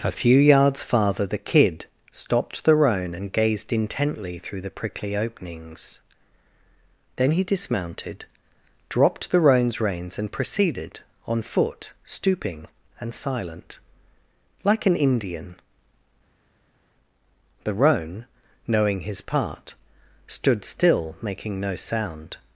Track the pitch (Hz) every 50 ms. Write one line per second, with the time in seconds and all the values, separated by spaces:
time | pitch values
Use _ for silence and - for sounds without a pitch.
0 | - 101 - - - 120 127 139 147 147 139 139 139 143 139 - - - - 113
1 | 104 101 98 - 104 95 - 101 _ - - 156 123 95 82 82 - _ _ _
2 | _ _ _ - - - 123 120 - - - - - 156 156 151 151 127 104 92
3 | 90 87 85 90 101 95 - 110 110 113 110 101 - - 120 110 110 101 - -
4 | 143 147 151 - 101 90 90 82 - - - 95 90 92 _ - - 107 - -
5 | - 101 101 101 110 117 - - 92 87 85 80 80 80 80 - - - - -
6 | _ _ _ _ _ _ _ _ _ _ _ _ _ _ _ _ _ _ _ _
7 | _ _ _ - 127 139 160 175 190 - 202 180 - - 117 98 87 85 90 -
8 | - 90 95 - - _ _ _ _ _ _ _ _ _ _ _ _ _ - 120
9 | 135 180 - - - - - 180 165 147 131 123 123 120 113 - 113 101 92 87
10 | 87 90 - - 107 104 - - 127 - - - 202 175 135 - 80 80 - -
11 | - _ _ _ _ - 117 117 110 - - 196 139 82 - _ - - - _
12 | _ - - - - 196 190 185 - 98 82 78 80 - _ _ _ _ _ -
13 | 113 117 113 - - 139 131 120 98 85 82 90 - _ - - _ _ _ _
14 | _ _ _ _ _ _ _ _ _ _ _ _ - 196 220 214 - 196 175 151
15 | 147 135 127 117 104 92 87 78 82 87 87 - _ _ _ _ _ _ _ _
16 | _ _ _ _ _ _ _ _ _ _ _ _ _ _ _ _ _ _ _ _
17 | _ _ _ _ _ _ _ _ _ _ _ _ _ 107 98 98 131 156 143 92
18 | 80 80 90 107 120 _ _ _ _ _ _ _ _ - 113 107 107 104 101 95
19 | 78 104 101 - - - - 143 113 80 - - _ - - _ _ _ _ _
20 | _ _ _ _ _ - - - - 139 120 104 - - - - 175 175 139 92
21 | 80 80 80 - - 104 95 - - 110 101 95 98 98 92 87 - - 120 113
22 | 107 92 80 78 78 80 - - _ _ _